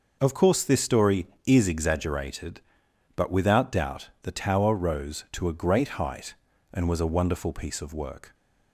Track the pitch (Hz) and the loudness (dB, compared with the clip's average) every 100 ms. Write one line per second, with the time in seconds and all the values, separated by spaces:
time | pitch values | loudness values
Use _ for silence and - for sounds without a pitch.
0 | _ _ 135 - 190 170 - 135 - 120 | _ _ 0 4 4 4 2 2 4 4
1 | 104 98 85 _ - 131 95 80 80 78 | 4 2 -4 _ 4 6 6 0 0 0
2 | 80 71 67 - 82 - _ _ _ _ | -2 -4 -6 -10 -12 -14 _ _ _ _
3 | _ - 90 95 95 107 131 95 69 67 | _ -4 0 2 4 2 2 -4 -4 -8
4 | - _ - - 104 95 104 107 87 76 | -16 _ -12 -6 0 2 2 0 -2 -4
5 | 71 78 - - 90 80 87 104 143 - | -6 -12 -14 -6 -6 -2 2 2 0 -4
6 | 73 62 - - _ _ _ - 85 82 | -6 -6 -16 -20 _ _ _ -4 -2 0
7 | 82 82 90 87 87 - 73 - 76 80 | 0 0 0 -2 -6 -8 -10 -10 -10 -10
8 | 67 65 - _ _ _ _ | -10 -12 -20 _ _ _ _